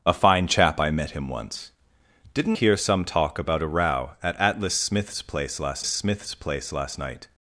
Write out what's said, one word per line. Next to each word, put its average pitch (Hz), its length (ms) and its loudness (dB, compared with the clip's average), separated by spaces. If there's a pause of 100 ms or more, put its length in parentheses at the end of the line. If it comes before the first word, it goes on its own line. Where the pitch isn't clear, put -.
"A 90 80 6
fine 92 340 6
chap 85 320 4
I 78 100 2
met 76 220 -2
him 69 160 -6
once. 57 440 -10 (640)
Didn't 214 240 0
hear 107 260 4
some 95 260 2
talk 78 340 0
about 80 240 0
a 78 60 -2
row 76 440 0 (100)
at 87 180 -4
Atlas 98 340 0
Smith's - 480 -2
place - 380 -6
last 69 260 -4
Smith's - 480 -2
place - 380 -6
last 69 260 -4
night 65 300 -8 (220)